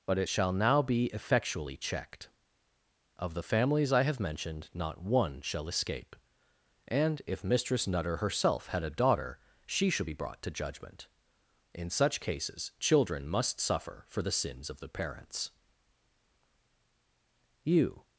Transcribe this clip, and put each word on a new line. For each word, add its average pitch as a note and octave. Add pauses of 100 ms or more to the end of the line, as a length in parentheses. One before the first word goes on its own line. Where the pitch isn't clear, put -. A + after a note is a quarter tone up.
But F#2+
it F#2+
shall F#2
now A2+
be B2
effectually D#2+
checked. - (880)
Of E2+
the E2
families C3+
I C3
have C3+
mentioned, D#2+
not D#2+
one F2+
shall D#2
escape; - (720)
and D3+
if -
Mistress A#2+
Nutter E2+
herself -
had F2
a D#2+
daughter, D#2 (260)
she -
should -
be D#2
brought -
to -
judgment. - (640)
In F2
such -
cases, -
children F2
must G2+
suffer -
for -
the F2+
sins C2+
of C2+
the E2
parents." - (2250)
"You D#3 (140)